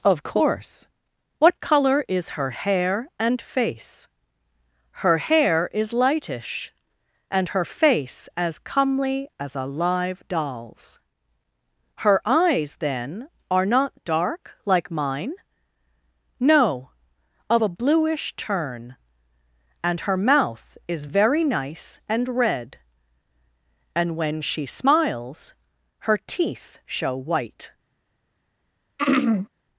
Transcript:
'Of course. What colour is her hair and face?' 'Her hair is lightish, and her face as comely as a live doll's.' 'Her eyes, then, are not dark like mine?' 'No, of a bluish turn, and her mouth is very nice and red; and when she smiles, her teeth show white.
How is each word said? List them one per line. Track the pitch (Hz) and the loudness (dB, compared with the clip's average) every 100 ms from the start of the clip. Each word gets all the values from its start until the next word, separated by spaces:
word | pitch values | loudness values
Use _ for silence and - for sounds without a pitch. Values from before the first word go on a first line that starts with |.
'Of | 202 160 | 2 2
course. | - - 302 117 - - - _ _ _ _ _ | 0 2 2 0 -6 -16 -18 _ _ _ _ _
What | 330 - | 4 4
colour | - 294 269 277 - | 2 4 4 2 0
is | 185 - | -4 -4
her | - 135 | -4 -4
hair | 117 202 190 180 202 269 - | -4 -2 0 0 -2 -6 -4
and | 226 247 | -2 -2
face?' | - 254 214 113 - - - _ _ _ _ _ _ _ _ | -2 -2 -2 -4 -14 -16 -18 _ _ _ _ _ _ _ _
'Her | - 190 160 | -2 2 2
hair | - 320 240 160 175 | 4 2 4 2 0
is | 214 214 | -4 -2
lightish, | 240 254 311 - 123 - - - _ _ _ _ _ _ | 0 2 0 -4 -10 -8 -12 -12 _ _ _ _ _ _
and | 190 185 | -2 0
her | 190 | -2
face | 170 - 311 202 131 - - | -4 2 2 2 -2 -10 -10
as | - 175 - | -4 -4 -4
comely | - 277 269 269 269 269 277 - | -4 0 2 0 -2 -4 -6 -10
as | 143 | -8
a | 139 | -6
live | 135 143 175 180 180 185 _ | -6 -2 0 0 -2 -6 _
doll's.' | 170 147 123 117 - - - _ _ _ _ _ _ _ _ _ - | -2 -2 -6 -12 -18 -20 -20 _ _ _ _ _ _ _ _ _ -2
'Her | 214 196 | 2 2
eyes, | 208 285 359 208 147 - | 4 2 4 2 -2 -4
then, | 147 127 123 190 285 _ _ | -4 -2 -6 -8 -12 _ _
are | 185 | 0
not | 196 247 277 _ | 2 2 0 _
dark | - 160 180 320 - - | -2 0 0 -4 -14 -10
like | - 180 - | 2 2 2
mine?' | 160 143 135 208 381 _ _ _ _ _ _ _ _ _ _ | -4 -2 -2 -6 -8 _ _ _ _ _ _ _ _ _ _
'No, | 262 311 214 131 131 _ _ _ _ _ _ | 4 6 4 0 -8 _ _ _ _ _ _
of | 233 | 2
a | 214 | 2
bluish | 175 247 320 311 320 - - | 0 2 2 2 -2 -6 -8
turn, | - 190 143 120 120 127 _ _ _ _ _ _ _ _ | -4 -2 -2 -8 -12 -18 _ _ _ _ _ _ _ _
and | 175 175 | -2 -2
her | - 190 | 0 0
mouth | 214 285 151 113 - - - | 2 2 2 -6 -18 -18 -6
is | 165 | -6
very | 147 180 220 302 | 0 2 4 2
nice | 320 170 135 156 - - - | 0 0 -4 -10 -14 -16 -4
and | 226 254 | -2 -2
red; | 247 233 135 120 - _ _ _ _ _ _ _ _ _ _ _ | 0 0 0 -6 -18 _ _ _ _ _ _ _ _ _ _ _
and | 170 170 | -2 -2
when | 160 156 156 | -2 -2 -2
she | 151 - 139 | -4 -4 -6
smiles, | - 262 320 294 123 120 156 - _ _ _ _ _ | -2 2 2 2 -4 -8 -14 -18 _ _ _ _ _
her | - 214 | -2 -2
teeth | - - 285 123 - - | -2 -2 -2 -4 -14 -20
show | - - 147 131 | -10 -4 -4 -4
white. | 135 165 120 _ - _ _ _ _ _ _ _ _ _ _ _ _ - 277 262 226 208 202 _ _ | -2 -2 -2 _ -20 _ _ _ _ _ _ _ _ _ _ _ _ -4 2 2 2 0 -2 _ _